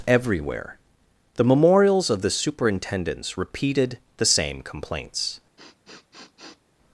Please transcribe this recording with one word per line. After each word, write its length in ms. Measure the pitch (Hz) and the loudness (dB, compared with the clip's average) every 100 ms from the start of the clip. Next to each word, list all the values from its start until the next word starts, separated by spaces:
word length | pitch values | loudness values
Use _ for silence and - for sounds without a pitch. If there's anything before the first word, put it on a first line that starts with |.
| - | 2
Everywhere 680 | 123 123 90 71 58 - - _ _ _ _ _ | 0 2 -4 -4 -8 -12 -20 _ _ _ _ _
the 80 | - | 0
memorials 640 | 123 135 165 190 196 190 175 | 4 6 6 6 6 2 0
of 120 | 104 | 0
the 100 | 98 | 0
superintendents 1080 | - - - 117 95 - 98 82 62 - - | -2 -4 -2 -2 -2 -4 -4 -4 -6 -8 -8
repeated 640 | 92 - 139 139 127 127 _ - | -8 -4 -2 0 -2 -4 _ -2
the 80 | |
same 360 | 113 - 73 69 | 0 2 -2 -8
complaints. 800 | - 78 - 76 - - - - _ _ - _ _ - _ - - _ - - _ _ _ | -12 -14 -10 -10 -8 -8 -8 -10 _ _ -20 _ _ -20 _ -20 -20 _ -20 -20 _ _ _